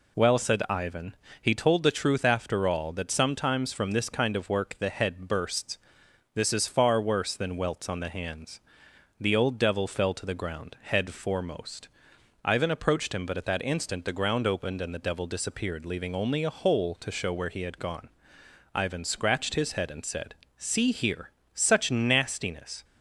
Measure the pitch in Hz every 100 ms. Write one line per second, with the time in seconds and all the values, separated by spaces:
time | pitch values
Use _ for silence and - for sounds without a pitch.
0 | _ - 117 123 - 110 - 95 90 85
1 | 87 - - - - 113 156 170 151 -
2 | 147 135 127 117 - 101 95 82 78 87
3 | 92 - 135 139 139 131 127 - 98 110
4 | - - 113 101 - 101 98 - 98 -
5 | 104 90 92 101 87 - - - _ -
6 | - _ _ - 110 110 - - 123 113
7 | 107 104 90 - 92 90 90 85 - 87
8 | 85 92 85 78 80 - _ - - -
9 | _ _ 104 104 131 120 113 101 95 -
10 | 95 92 95 90 87 80 - - - 101
11 | 92 - - 92 90 78 - - - _
12 | - - _ _ - 113 165 160 - 151
13 | - 95 90 90 90 92 127 160 - 90
14 | 92 90 98 117 107 95 92 92 87 85
15 | 90 85 87 90 - - 101 80 85 90
16 | 90 92 110 151 156 - 190 139 87 85
17 | - - 92 87 87 95 87 - 90 85
18 | - _ _ - - - _ 95 95 87
19 | 85 - 107 131 - - 151 - 85 76
20 | - - - - _ _ - - 247 -
21 | 113 - - _ _ - - 220 - 120
22 | 117 131 131 - 98 78 - - _ _